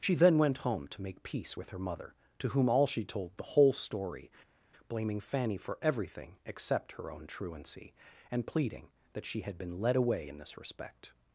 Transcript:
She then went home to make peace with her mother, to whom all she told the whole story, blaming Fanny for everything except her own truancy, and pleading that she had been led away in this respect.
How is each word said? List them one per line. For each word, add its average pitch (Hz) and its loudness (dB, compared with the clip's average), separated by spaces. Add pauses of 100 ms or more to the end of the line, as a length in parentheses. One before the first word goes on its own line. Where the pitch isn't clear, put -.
She 185 2
then 160 8
went 143 2
home 95 0
to - -10
make 95 -8
peace - -6
with 92 -10
her 92 -8
mother, 90 -6 (240)
to 120 -2
whom 127 4
all 135 6
she 113 -2
told 95 -6
the - 2
whole 139 10
story, 92 -4 (560)
blaming 110 -2
Fanny 117 -2
for - -6
everything 95 -2
except - -2
her 85 -8
own 78 -12
truancy, - -8 (360)
and 120 -2
pleading 113 -4 (240)
that 107 -8
she - -4
had 95 -6
been 90 -8
led 123 2
away 110 0
in 73 -12
this - -12
respect. - -12 (220)